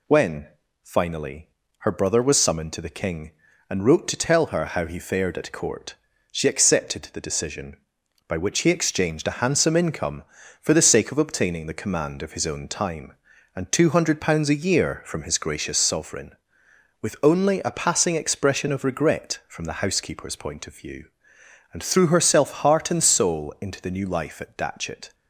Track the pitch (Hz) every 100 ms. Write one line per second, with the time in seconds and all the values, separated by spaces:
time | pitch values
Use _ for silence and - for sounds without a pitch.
0 | _ 151 101 76 78 _ _ _ - 104
1 | 87 80 73 73 - _ _ _ 110 87
2 | 95 117 127 139 - 82 80 - 82 -
3 | 101 82 78 _ _ _ _ 98 107 170
4 | - - - 165 147 85 78 90 82 87
5 | - 95 92 82 - - 78 - - -
6 | _ _ _ - - - - 143 - -
7 | - - 78 - 80 - 69 - _ _
8 | _ _ _ 82 98 - 170 170 - -
9 | 87 80 - - 123 143 160 165 170 -
10 | 73 71 - - - _ - 160 160 110
11 | 101 135 151 - 95 85 78 80 104 87
12 | 73 69 78 - 82 71 71 - 101 80
13 | 65 _ _ - _ - 92 - 170 170
14 | 160 151 - 156 143 147 180 160 78 69
15 | - 82 80 - 80 76 - 73 - 82
16 | 78 - 73 _ _ _ _ _ _ _
17 | 107 - 147 175 196 190 117 - - 160
18 | 180 160 - - 139 135 147 139 135 131
19 | 151 98 - - _ - 80 78 101 -
20 | - 82 69 - - 73 - - 71 67
21 | - _ _ _ - - _ - - 190
22 | 170 170 - 156 135 - 147 156 - 170
23 | - - 95 78 73 - 98 - 92 92
24 | 98 87 76 - - - 80 - - -
25 | - _